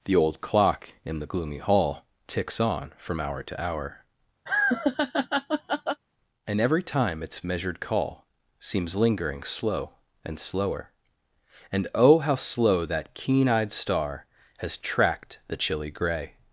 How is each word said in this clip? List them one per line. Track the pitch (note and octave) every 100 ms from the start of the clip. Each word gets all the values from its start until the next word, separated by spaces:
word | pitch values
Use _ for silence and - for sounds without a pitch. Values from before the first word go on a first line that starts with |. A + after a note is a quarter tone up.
The | -
old | F#2 D#2 D#2
clock | - G#2+ F#2+ D#2+ - _
in | - D#2+
the | D2
gloomy | F2+ D#2 D2
hall | E2+ G2+ D#2 - _ _ -
Ticks | - - -
on, | A2+ D2+ C#2 -
from | - E2
hour | C#2+ C2+
to | - -
hour; | F2 D#2 C#2+ - _ _ _ _ - G#5 G#5 D#5+ D#5 - C#4+ C#4+ - C#4+ - D4+ - D4+ - D4+ _ _ _ _ -
And | G#2
every | A#2+ D#3+
time | F3+ - A2 D#2+
its | D#2+ -
measured | F2 F2+ F#2 E2
call | - G#2+ - - _ _ _ _
Seems | - G2+ E2+ F#2+
lingering | A#2 G2 D#2+ C#2+
slow | - - A2 E2+ - _ _ _
and | - D#2+
slower: | - F#2+ G2 - - _ _ _ _ _ _ - -
And, | G2 F#2+
oh, | - B2+ D#3+
how | D3 C3
slow | - - A2+ F#2
that | E2 D#2+ -
keen | - - C3+ C3
eyed | A2+ G#2+
star | - - F2 D2+ C#2 - _ _ -
Has | E2+ -
tracked | - - F#2+ - - - -
the |
chilly | E2 - D#2 D2+
gray! | - F2 E2 D2 _ _